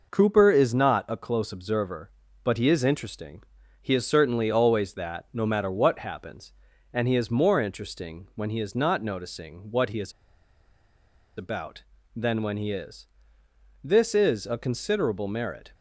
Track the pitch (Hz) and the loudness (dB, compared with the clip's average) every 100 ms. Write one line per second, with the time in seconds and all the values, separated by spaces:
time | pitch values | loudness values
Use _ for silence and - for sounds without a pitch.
0 | _ - 202 208 202 151 131 123 139 110 | _ 4 6 8 8 8 4 4 4 4
1 | - 113 - 117 104 92 92 107 98 82 | 0 -8 -2 -2 -2 -8 -2 -2 -2 -8
2 | - _ _ - 123 117 127 160 127 147 | -14 _ _ -6 -2 2 2 4 2 0
3 | 110 - 76 76 - - - _ - 127 | -6 -12 -16 -16 -20 -20 -20 _ -2 0
4 | - 151 143 120 110 110 117 113 98 - | 2 4 4 2 2 4 4 4 -2 -6
5 | 85 85 - 117 110 107 98 95 143 165 | -8 -8 -10 -4 -2 -2 -2 2 0 0
6 | 104 76 - - - _ _ _ _ 120 | -10 -10 -14 -18 -20 _ _ _ _ -2
7 | 120 123 113 117 180 180 104 - 101 - | 0 0 0 2 2 2 -2 -6 -14 -10
8 | 82 82 95 - 107 113 101 120 151 185 | -12 -12 -14 -8 -6 -4 -4 -2 -2 -2
9 | 110 92 90 - 80 80 104 120 123 107 | -4 -6 -8 -14 -14 -16 -4 -2 -2 -4
10 | 95 - _ _ _ _ _ _ _ _ | -8 -12 _ _ _ _ _ _ _ _
11 | _ _ _ - 92 101 78 - _ _ | _ _ _ -14 -8 -8 -8 -16 _ _
12 | _ 117 117 113 107 104 104 98 80 - | _ -6 -2 -2 -2 -4 -4 -6 -8 -16
13 | - _ _ _ _ _ _ _ 135 208 | -20 _ _ _ _ _ _ _ 2 2
14 | 226 208 196 110 101 117 131 120 - 208 | 4 2 2 0 -4 -4 -4 -4 -2 -2
15 | 143 98 101 110 113 73 - - | -2 -2 -4 -4 -6 -8 -18 -20